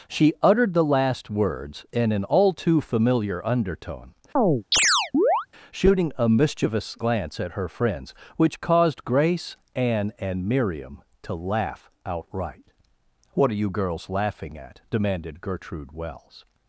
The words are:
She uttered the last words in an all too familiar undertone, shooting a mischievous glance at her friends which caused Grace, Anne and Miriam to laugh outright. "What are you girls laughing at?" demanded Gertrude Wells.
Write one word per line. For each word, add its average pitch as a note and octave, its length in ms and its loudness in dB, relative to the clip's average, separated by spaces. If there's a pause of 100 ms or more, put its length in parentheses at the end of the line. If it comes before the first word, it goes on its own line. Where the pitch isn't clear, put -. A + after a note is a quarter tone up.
She D#3 340 4
uttered G#3 320 4
the E3 120 4
last C3+ 440 0
words D2+ 600 -2
in A#2 200 2
an G#2 120 0
all F#3 300 4
too E3 280 2
familiar A2 640 0
undertone, E2+ 720 -4 (1600)
shooting F#3 460 2
a A#2 100 2
mischievous A2+ 680 0
glance A2 440 -4
at F2+ 120 -6
her F#2+ 160 -4
friends G#2 480 -4 (220)
which D#3+ 240 0
caused E3+ 420 2
Grace, D#3 520 0 (200)
Anne A2+ 420 0
and F#2 300 -4
Miriam D#2+ 560 -2 (180)
to F#2+ 140 -6
laugh F#2 560 -6 (160)
outright. F2 580 -8 (680)
"What C3+ 180 2
are G#2 100 -2
you G#2 80 0
girls F#2 400 -4
laughing F#2+ 480 -4
at?" C2 240 -16 (100)
demanded F#2 520 -2
Gertrude D#2+ 500 -8
Wells. D#2 540 -12 (220)